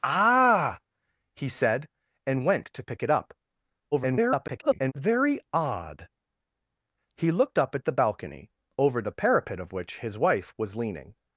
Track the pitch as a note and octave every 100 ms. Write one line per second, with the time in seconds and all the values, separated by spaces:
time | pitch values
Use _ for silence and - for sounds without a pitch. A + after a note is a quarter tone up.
0 | C3+ E3+ A3 B3+ B3+ G3+ C#3 F2+ _ _
1 | _ _ _ - C#3 - A#2 A#2+ D3+ _
2 | _ _ - C3+ C3+ F3 - - - A#2+
3 | A#2+ C#3+ - - _ _ _ _ _ D3
4 | C3 C3 A#3 C#3 - - - - C3+ C#3
5 | D#3+ A#3 C#4+ C#4 _ D#3+ D3 G2 D#2+ D2+
6 | - _ _ _ _ _ _ _ _ _
7 | _ - E3 F3 - - C3+ C#3 - C3+
8 | A#2 - E2+ C#2 E2+ _ _ - C#3 A#2+
9 | G#2 - G#3+ A3+ - F2 F2 F#2 F2 -
10 | A#2 G#2 E3+ A#2 - - G#2+ G#2 A2+ E2
11 | C2+ - _